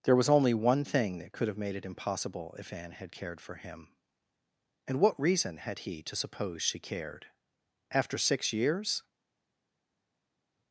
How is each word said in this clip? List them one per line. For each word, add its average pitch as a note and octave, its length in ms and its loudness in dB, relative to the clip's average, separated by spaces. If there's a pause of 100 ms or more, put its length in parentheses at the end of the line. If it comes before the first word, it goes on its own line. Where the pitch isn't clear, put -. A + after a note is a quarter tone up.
There C3 120 8
was B2 140 6
only C#3 260 6
one A#2+ 280 4
thing G#2+ 360 0
that F2 120 -12
could - 160 -2
have G2+ 120 -4
made G2+ 160 -2
it F#2+ 100 -6
impossible F#2 720 -6
if - 160 -12
Anne E2+ 200 -10
had F2+ 180 -12
cared E2+ 280 -10
for - 160 -12
him. E2 380 -14 (920)
And C3 120 0
what G3+ 200 6
reason C#3+ 380 2
had G#2 220 -6
he E2 240 -6
to - 120 -10
suppose F2+ 480 -6
she - 160 -2
cared? D#2 480 -8 (640)
After C3+ 260 0
six - 360 0
years? D3+ 500 0 (1700)